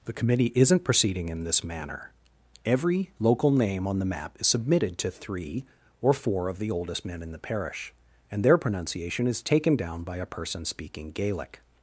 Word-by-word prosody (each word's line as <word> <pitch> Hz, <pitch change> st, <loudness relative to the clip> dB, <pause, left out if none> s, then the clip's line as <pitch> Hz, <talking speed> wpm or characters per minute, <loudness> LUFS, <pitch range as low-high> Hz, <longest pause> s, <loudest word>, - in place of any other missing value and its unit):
The 115 Hz, -, -7 dB
committee 120 Hz, +1 st, +2 dB
isn't 130 Hz, +8 st, +7 dB
proceeding 95 Hz, -9 st, +3 dB
in 80 Hz, 0 st, -7 dB
this 85 Hz, 0 st, +3 dB
manner: 80 Hz, -4 st, -9 dB, 0.5 s
Every 175 Hz, -, +1 dB
local 120 Hz, +6 st, +4 dB
name 100 Hz, -8 st, +2 dB
on 100 Hz, 0 st, -1 dB
the 95 Hz, -, -1 dB
map 80 Hz, -5 st, -5 dB
is -, -, +3 dB
submitted 120 Hz, -, +3 dB
to -, -, -1 dB
three 95 Hz, -, -8 dB, 0.4 s
or 135 Hz, +4 st, +5 dB
four 105 Hz, -10 st, -2 dB
of 95 Hz, 0 st, -5 dB
the 110 Hz, +1 st, -4 dB
oldest 85 Hz, -1 st, -4 dB
men 90 Hz, -3 st, -8 dB
in 80 Hz, -1 st, -11 dB
the 80 Hz, -, -12 dB
parish, -, -, -6 dB, 0.4 s
and 100 Hz, -1 st, -4 dB
their 170 Hz, -, +9 dB
pronunciation 90 Hz, -, -3 dB
is 120 Hz, -3 st, -2 dB
taken 155 Hz, 0 st, +4 dB
down 85 Hz, -7 st, -5 dB
by 90 Hz, 0 st, -8 dB
a 90 Hz, -, -6 dB
person 80 Hz, +1 st, -7 dB
speaking 80 Hz, -2 st, -8 dB
Gaelic. 100 Hz, 0 st, -5 dB
95 Hz, 190 wpm, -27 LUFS, 85-125 Hz, 0.5 s, their